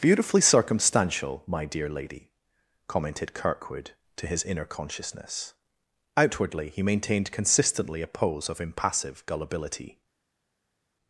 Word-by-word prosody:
"Beautifully 200 +5 +5
circumstantial, 110 - +5
my 85 -4 -4
dear 75 0 -5
lady," 70 -2 -10 0.6
commented 75 -1 -4
Kirkwood - - -5 0.2
to - - -8
his 85 -1 -1
inner 85 -6 -5
consciousness. - - -8 0.6
Outwardly 75 -1 +1
he 95 - -6
maintained 100 0 0
consistently 80 -6 +3
a 80 - -5
pose 75 -1 -2
of 80 +1 -7
impassive 80 -5 -2
gullibility. - - -7
85 Hz, 110 wpm, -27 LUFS, 75-105 Hz, 0.6 s, Beautifully